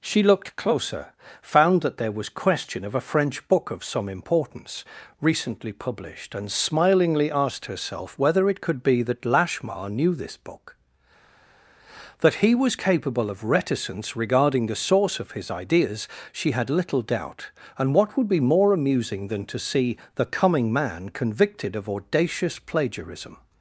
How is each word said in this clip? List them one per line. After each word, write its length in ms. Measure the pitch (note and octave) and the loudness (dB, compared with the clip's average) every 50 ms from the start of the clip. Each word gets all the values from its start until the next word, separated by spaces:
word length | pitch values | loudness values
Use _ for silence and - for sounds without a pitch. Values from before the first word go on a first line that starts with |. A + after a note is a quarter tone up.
| - | -10
She 200 | - - G#3 G3+ | 2 2 4 6
looked 320 | G3+ G3 F#3+ - - _ | 6 6 4 2 -12 _
closer; 580 | - - G3 F#3+ C3 - - - D#2 - - _ _ - - - - _ | -4 0 0 0 0 -2 -4 -8 -8 -10 -12 _ _ -20 -20 -20 -20 _
found 400 | - - D3+ D3+ F3 F#3 F3 D3 | 4 4 6 6 6 4 4 2
that 140 | C3+ - | 0 -2
there 140 | - A#2 A2 | -2 -4 -4
was 160 | G#2 G#2+ G#2 | -4 -6 -8
question 560 | - _ - - F#3+ E3+ - - - - - F#2 | -8 _ -2 0 0 0 0 -4 -8 -8 -8 -8
of 120 | G2+ A2+ | -4 -4
a 120 | B2+ - | -4 -4
French 400 | - - D3+ D3 C#3+ A#2 - _ | 0 0 2 2 2 -2 -6 _
book 220 | _ F#3+ F3 - - | _ 2 2 2 -4
of 140 | - F2+ - | -10 -10 -10
some 260 | - - B2 G2+ G2 | -4 -4 -4 -4 -4
importance, 760 | G2 F#2 - - E3+ E3 C3+ - - - - - - - - - - - - - _ _ | -8 -10 -2 0 2 2 2 -2 -10 -18 -16 -14 -14 -14 -14 -16 -20 -20 -20 -20 _ _
recently 500 | D3 D#3+ D#3 - - C3 G#2+ - - A2 | 0 0 0 0 -4 -6 -8 -6 -8 -10
published; 640 | G2+ _ - B2+ A2+ - F#2 E2 - - - - - | -8 _ -6 -6 -6 -6 -10 -14 -14 -16 -16 -10 -8
and 180 | G2+ G#2 G2+ | -8 -8 -6
smilingly 800 | - - - - D#3+ D#3 E3+ F#3+ G3 F#3 F3 E3 D#3 D3 D3 D3+ | -4 -4 -2 0 2 2 4 4 4 4 4 4 4 2 2 2
asked 380 | D3 C#3+ C#3 B2+ - - - | 2 0 0 0 -2 -6 -10
herself 500 | - G2+ - - - - F2 F#2 - - | -10 -8 -8 -8 -10 -8 -10 -10 -12 -2
whether 320 | - C3 D3 E3 F#3+ F#3+ G3+ | 2 2 4 4 4 2 2
it 120 | F#3+ - | 0 -2
could 200 | - - D#3 B2+ | -2 -4 -4 0
be 220 | - C#3 B2+ A#2+ A#2+ | 2 4 4 4 2
that 240 | A#2 B2 _ - | 0 -2 _ 0
Lashmar 640 | A#2 B2 D3+ F3 E3+ - - - A2+ G#2 F#2 F#2+ G2+ | 4 4 4 4 2 -2 -8 -8 -10 -8 -8 -8 -6
knew 240 | G#2 A#2+ D#3 F3+ F3 | -2 0 0 0 0
this 220 | C3+ E2+ - - | -2 -6 -10 -12
book. 380 | _ _ - F#2 - _ - - _ _ _ _ _ _ _ _ _ _ _ _ _ _ _ _ _ _ _ _ _ _ - - - - - - _ | _ _ -16 -16 -16 _ -20 -20 _ _ _ _ _ _ _ _ _ _ _ _ _ _ _ _ _ _ _ _ _ _ -20 -20 -20 -20 -20 -6 _
That 240 | - D#3 - - - | 2 2 4 6 4
he 100 | A3+ A#3 | 4 4
was 220 | A#3+ C4+ B3 | 4 2 0
capable 560 | - - - G3 F#3 D3 - C#3+ A#2 A#2+ A2 G#2 | 0 0 0 2 2 2 0 -2 -2 -2 -2 -2
of 160 | G2 - A2 | -6 -6 -2
reticence 720 | G#2+ C#3+ F3+ F3+ - C#3+ - - - F#2 F#2+ A2 - - | 0 0 0 0 -2 -6 -4 -4 -8 -8 -8 -10 -8 -6
regarding 500 | A#2 A2+ G#2+ B2+ C3 C#3+ D3 C3+ B2+ A#2 | -6 -2 2 2 4 4 4 2 0 0
the 100 | G#2 G#2+ | -2 -4
source 440 | - - - F#3+ G3 G3+ F3+ - - | -6 0 2 2 2 2 0 -4 -8
of 120 | G#2+ - | -10 -10
his 180 | - - - - | -10 -12 -8 -8
ideas, 580 | G#2 F2+ F#2+ G#2 D#3+ F3 D3+ G2+ G#2 G#2+ - - - - - - | -8 -8 -2 0 0 0 2 0 -4 -8 -10 -12 -14 -18 -18 -16
she 200 | _ - - D3 | _ -4 -2 -2
had 180 | A#2 A#2+ A#2 A2+ | 0 0 -2 0
little 320 | C#3+ F3 F3+ - - C3 | 0 -2 0 0 -2 -2
doubt; 500 | A2+ - A#2+ G2+ D#2 C2+ - - - - _ - - - - | 0 0 -4 -4 -4 -10 -14 -16 -18 -18 _ -20 -20 -20 -4
and 160 | - C#3 C3+ C#3 | -2 0 4 4
what 220 | F3+ G#3+ G#3 - | 4 4 4 0
would 140 | C#4 B3 | -2 0
be 120 | G3 G3+ E3 | 2 2 2
more 320 | B2+ B2+ D#3 F#3 G3+ G3+ | 4 4 4 6 6 4
amusing 580 | G3+ E3+ C#3 C#3 C3+ B2 A2 - G#2+ F#2+ G2+ G2 | 4 2 2 2 2 0 0 -2 -6 -8 -6 -6
than 160 | A2 G2+ G2+ | -4 -6 -6
to 120 | - - | -6 -8
see 400 | A#2 - - - C#3 B2+ B2 A2 - - - _ | -8 -8 -2 0 0 0 0 -2 -6 -12 -12 _
"the 120 | - B2+ | -4 -4
coming 460 | - - - - F#3 E3+ C#3+ A#2 A2 | -4 0 2 2 4 4 2 2 2
man" 380 | A2+ C#3 D3+ A2+ E2 E2+ F#2 G2 | 0 0 -2 -2 -6 -8 -12 -12
convicted 640 | - - B2 A2+ G#2 A2+ G#2+ - - - - G2+ F#2+ | -6 -4 -4 -4 2 2 2 2 2 -8 -8 -6 -6
of 160 | G#2+ F#2+ G#2+ | -6 -6 -4
audacious 680 | G2+ G2+ - _ - D#3 F3 - - - F#3 E3 - - | -6 -6 -6 _ 0 0 0 0 -4 -4 -4 -4 -6 -8
plagiarism? 800 | _ - - D#3+ D3 A#2+ - - - E2 - - - - - - _ _ _ _ | _ -4 -2 0 0 0 -4 -8 -12 -12 -14 -14 -16 -18 -18 -20 _ _ _ _